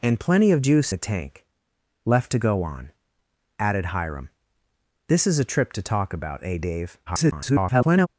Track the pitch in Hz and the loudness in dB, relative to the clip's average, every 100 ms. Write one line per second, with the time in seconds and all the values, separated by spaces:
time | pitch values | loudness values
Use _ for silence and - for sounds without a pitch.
0 | 120 117 - 185 214 160 131 151 139 92 | 0 0 2 4 6 4 4 4 2 -4
1 | - 98 69 - _ _ _ _ _ _ | -4 -6 -6 -14 _ _ _ _ _ _
2 | - 123 - 123 110 101 82 67 67 _ | 2 2 2 0 0 0 -2 -8 -14 _
3 | _ _ _ _ _ - 104 101 85 92 | _ _ _ _ _ -4 -2 0 -2 -4
4 | 82 71 67 _ _ _ _ _ _ _ | -4 -8 -12 _ _ _ _ _ _ _
5 | - 170 202 151 127 - 123 - - 107 | -2 0 2 0 0 0 -2 -4 -2 -2
6 | 95 82 76 71 90 87 87 85 87 - | -2 -6 -8 -8 -6 -4 -4 -4 -8 -12
7 | - 85 160 - - 139 92 127 147 180 | -8 0 0 0 -2 0 2 2 4 2
8 | 180 | 2